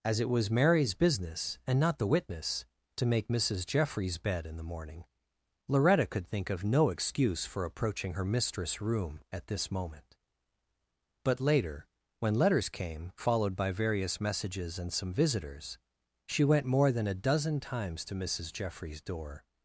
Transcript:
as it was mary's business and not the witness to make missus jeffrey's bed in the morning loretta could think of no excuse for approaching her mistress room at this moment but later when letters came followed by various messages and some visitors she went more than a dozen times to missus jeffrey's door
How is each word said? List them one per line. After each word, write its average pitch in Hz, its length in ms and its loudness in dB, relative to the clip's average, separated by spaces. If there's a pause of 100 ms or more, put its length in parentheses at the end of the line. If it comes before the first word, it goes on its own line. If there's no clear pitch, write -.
as 113 160 2
it 117 100 2
was 117 200 2
mary's 131 460 4
business 92 720 0
and 131 120 4
not 160 200 2
the 104 80 2
witness 98 580 -2 (300)
to 123 100 0
make 117 240 2
missus 110 360 0
jeffrey's 107 520 -2
bed 85 300 -4
in 80 100 -8
the 82 60 -8
morning 80 420 -10 (640)
loretta 139 400 6
could 92 180 -4
think 98 240 -4
of 90 140 -2
no 123 260 4
excuse 95 560 0
for 95 200 -4
approaching 95 500 -4
her 98 100 -2
mistress 98 580 -2
room 101 380 -2 (120)
at 90 160 -10
this - 240 -4
moment 90 440 -6 (1080)
but 127 180 2
later 104 460 2 (320)
when 107 160 2
letters 147 340 4
came 82 460 -8
followed 107 420 0
by 95 140 0
various 101 500 -2
messages 92 560 -4
and 87 160 -6
some 92 180 -4
visitors 92 680 -2 (460)
she - 180 2
went 143 220 4
more 135 260 4
than 113 160 0
a 95 80 0
dozen 147 460 0
times 98 420 -4
to 98 120 -6
missus 87 360 -4
jeffrey's 85 480 -6
door 78 460 -8 (180)